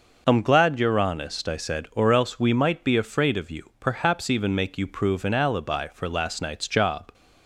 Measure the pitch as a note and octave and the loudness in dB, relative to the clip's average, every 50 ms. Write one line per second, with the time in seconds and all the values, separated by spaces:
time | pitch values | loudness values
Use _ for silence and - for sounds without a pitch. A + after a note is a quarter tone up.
0 | _ _ _ _ _ - B2 A#2 G2+ B2 C3+ D#3 E3+ E3+ C#3+ A#2+ A#2+ A#2 A2 G#2 | _ _ _ _ _ 2 2 4 4 4 4 4 4 4 2 0 0 2 2 2
1 | G2 F#2+ E2+ D#2 D2 D2 - - - E2 D#2+ D#2 - - D#2+ D#2 D#2 - _ A2+ | 2 0 -2 -4 -8 -10 -10 -8 -6 -6 -6 -6 -6 -6 -6 -6 -6 -6 _ 2
2 | A2 A2 A#2+ B2 B2 - - - A#2+ A#2 A#2 B2 C#3 E3 E3+ - _ C3+ B2 A2+ | 4 4 4 4 2 0 -2 0 2 2 4 2 2 0 -2 -2 _ 0 2 2
3 | G#2+ - - - D3+ D3 A2+ G2 E2 - D#2 D#2 - - _ _ - C3+ B2 - | 0 -2 -2 0 0 0 0 -2 -6 -8 -12 -12 -14 -16 _ _ -4 -4 -2 0
4 | - E3 F3 - - - C3 A2+ G#2 G2 F#2+ F#2+ F#2+ F#2 - - F#2+ F#2 - - | 0 -2 0 -2 -2 -2 -2 0 0 0 0 0 -2 -2 -2 -6 -6 -6 -2 -2
5 | G#2 G2 F#2+ F2+ - G2 A2 B2+ D3 C#3+ A#2 F2+ D2+ D2+ D2+ C#2+ C#2+ D#2 - - | 0 0 0 0 -2 -2 0 0 0 0 -2 -4 -4 -4 -4 -4 -6 -8 -10 -8
6 | F2+ F2 E2+ E2+ E2 E2 - - F2 D#2 D2+ - - - - A2 G#2 F2+ D2+ D2 | -8 -4 -4 -4 -4 -4 -6 -6 -8 -8 -8 -8 -8 -2 0 2 2 2 -2 -6
7 | - - _ _ _ _ _ _ _ | -12 -18 _ _ _ _ _ _ _